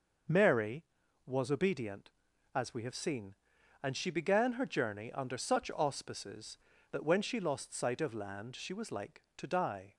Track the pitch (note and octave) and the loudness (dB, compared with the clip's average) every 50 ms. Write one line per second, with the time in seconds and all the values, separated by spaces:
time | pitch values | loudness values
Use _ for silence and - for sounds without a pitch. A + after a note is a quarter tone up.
0 | _ _ _ _ _ - D#3 F#3+ G#3+ F#3 C#3 A#2 G#2+ G#2+ A#2+ D#3 _ _ _ _ | _ _ _ _ _ 2 6 8 8 8 8 6 2 0 -4 -8 _ _ _ _
1 | _ _ _ _ _ - B2+ C3+ C3 A2+ C#3+ - F3 G3 F3 - A#2 G#2 G2 G2+ | _ _ _ _ _ -2 0 0 2 2 2 2 4 2 2 0 -4 -6 -6 -8
2 | - - _ _ _ _ _ _ _ _ _ C#3 - - - A#2+ G#2+ B2+ - - | -14 -20 _ _ _ _ _ _ _ _ _ -2 -2 -2 -4 -6 -6 -6 -6 -4
3 | - F3+ D3 A#2 G2+ G2 G2 _ _ _ _ _ _ _ _ _ - C3+ A2 - | -2 -2 -2 -2 -6 -10 -14 _ _ _ _ _ _ _ _ _ -4 -4 -2 -2
4 | - F#3 D3+ - D3+ G3 F#3+ G#3 A#3+ B3+ A#3 B3 C4 D#3+ - D#3+ B2+ A2 G2+ G#2 | -4 -2 -2 0 2 4 4 6 4 4 2 0 -4 0 2 0 0 0 -2 -6
5 | G#2+ A#2+ - C#3 C3+ B2 B2+ A#2+ - - B3+ A#3 - - - - D#3 C#3 - - | -8 -8 -6 -6 -4 -4 -4 -4 0 2 2 2 2 -4 0 2 2 2 0 -4
6 | - - A2 - - G2 - G#2+ A2 - - _ _ _ _ _ _ _ - C#3 | -10 -10 -10 -8 -8 -10 -10 -10 -12 -14 -16 _ _ _ _ _ _ _ -6 -2
7 | D3+ D3 E3+ G#3 G#3 - - A#3 F3+ D#3 C#3 B2+ - - - - - A#2+ B2 - | 4 4 4 4 4 0 -2 0 0 0 0 -2 -4 -10 -6 0 0 0 2 0
8 | D#3 C3+ A2+ A2 G2+ G2 G2 G2+ G#2+ B2+ C3 - - - F#3 G#3 A3+ - - G2+ | -2 -2 -2 -4 -6 -4 -6 -8 -8 -10 -10 -10 -8 -8 -6 -6 -6 -6 -4 -6
9 | G2+ - _ - _ _ _ - - C#3 F3+ F3+ F3+ C#3 G#2 G2 F#2+ G2 _ | -6 -8 _ -20 _ _ _ -12 -4 0 0 2 2 0 -2 -6 -8 -12 _